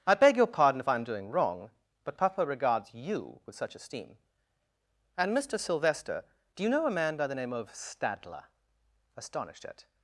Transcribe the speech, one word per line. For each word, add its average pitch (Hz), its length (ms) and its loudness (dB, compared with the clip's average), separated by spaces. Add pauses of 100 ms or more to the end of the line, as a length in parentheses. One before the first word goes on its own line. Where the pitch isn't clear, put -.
"I 196 80 6
beg 269 200 8
your 233 120 6
pardon 135 340 4
if - 60 -2
I 135 80 4
am 117 80 -2
doing 107 260 -6
wrong, 110 400 0 (360)
but - 120 -8
papa 190 260 0
regards 123 480 0
you 123 540 -8
with 104 100 -16
such - 220 -8
esteem - 400 -14 (1000)
and 190 160 0
Mister 277 240 -2
Sylvester 151 680 0 (320)
do 185 80 -4
you 220 60 2
know 302 160 0
a 220 100 -2
man 156 220 -2
by 147 100 0
the 135 80 -6
name 127 160 -6
of 117 220 -6
Stadler?" - 720 -8 (720)
Astonished 113 480 -10
at - 180 -16 (200)